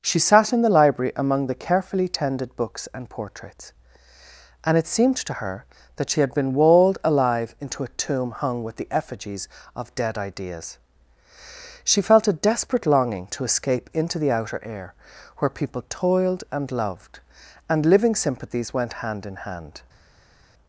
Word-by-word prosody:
She 175 - +1
sat 210 +6 +6
in 240 -1 +2
the 220 -6 +4
library, 140 -4 +5
among 135 0 0
the 130 -1 -4
carefully 185 +4 -1
tended 135 -7 -4
books 120 -2 -6
and 130 -2 -12
portraits; 110 -4 -13 0.9
and 160 0 +2
it 165 0 +2
seemed 255 +3 +3
to - - -4
her 95 -3 -8 0.3
that - - -4
she - - +2
had 135 -4 +1
been 135 -2 -1
walled 175 +6 +7
alive 125 -7 +1
into 140 0 -6
a 125 - -10
tomb 130 -4 -3
hung 120 0 -4
with 110 0 -10
the - - -7
effigies 100 -2 -5 0.3
of - - -10
dead 115 -3 -3
ideas. 95 -7 -9 1.0
She 200 - +5
felt 220 +2 +6
a 205 - +4
desperate 220 +4 0
longing 120 -10 +2
to 130 - -6
escape 125 +1 0
into 165 +2 -2
the 150 -4 0
outer 115 -2 -3
air, 105 -5 -12 0.4
where - - 0
people - - -6
toiled 185 0 0
and 140 -2 -5
loved, 105 -8 -6 0.5
and 155 -1 +1
living 205 +7 +5
sympathies 125 - -3
went 120 -3 -4
hand 105 -3 -6
in 95 - -11
hand. 85 -6 -12
135 Hz, 160 wpm, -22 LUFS, 115-175 Hz, 1.0 s, walled